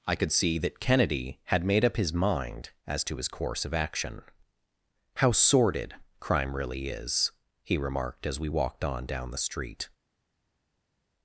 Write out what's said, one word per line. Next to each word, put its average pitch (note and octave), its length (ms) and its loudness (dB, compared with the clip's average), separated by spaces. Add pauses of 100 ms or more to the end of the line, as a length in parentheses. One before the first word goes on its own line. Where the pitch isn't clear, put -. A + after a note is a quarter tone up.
I F2+ 80 2
could E2+ 160 0
see E2 260 2
that D#2+ 220 -2
Kennedy D#2 640 2
had F2 180 2
made G2+ 220 4
up A#2+ 120 2
his E2 160 0
mind C#2+ 580 0 (160)
as D2 180 -2
to D2 120 -4
his B1+ 100 -4
course - 380 -4
of C#2+ 80 -4
action. D#2 500 -4 (920)
"How B2+ 160 6
sordid G#2 640 4 (260)
crime C#2 360 0
really C2+ 320 -4
is," A1+ 460 -2 (300)
he - 140 0
remarked C2+ 480 -4
as D2 140 -4
we D#2 100 -2
walked D2+ 360 -2
on C2 240 -4
down B1+ 240 -6
the - 120 -6
street. - 460 -8 (1400)